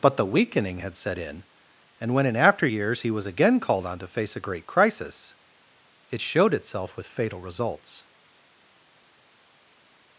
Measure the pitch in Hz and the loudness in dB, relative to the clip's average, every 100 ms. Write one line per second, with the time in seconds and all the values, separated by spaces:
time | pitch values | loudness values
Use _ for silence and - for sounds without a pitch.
0 | 139 131 98 131 233 147 98 90 95 90 | 4 2 0 2 2 0 0 -4 -8 -6
1 | 104 90 78 80 - _ _ _ _ _ | -6 -6 -8 -10 -18 _ _ _ _ _
2 | 117 131 139 113 170 196 147 107 104 117 | 0 2 2 6 4 6 0 0 -2 -2
3 | 117 107 98 90 190 254 - 98 90 90 | -2 -2 -4 2 4 4 2 0 0 -8
4 | 95 - 107 - - 90 - 175 214 - | -8 -6 -4 -6 -6 -8 -2 4 4 2
5 | 76 - - - _ _ _ _ _ _ | -10 -12 -16 -20 _ _ _ _ _ _
6 | _ 117 - 151 196 127 - 101 92 - | _ -6 0 4 4 2 -4 -8 -8 -10
7 | - - 113 95 90 85 117 76 - - | -10 -4 -4 -4 -10 -4 -4 -4 -12 -14
8 | - _ _ _ _ _ _ _ _ _ | -14 _ _ _ _ _ _ _ _ _
9 | _ _ _ _ _ _ _ _ _ _ | _ _ _ _ _ _ _ _ _ _
10 | _ | _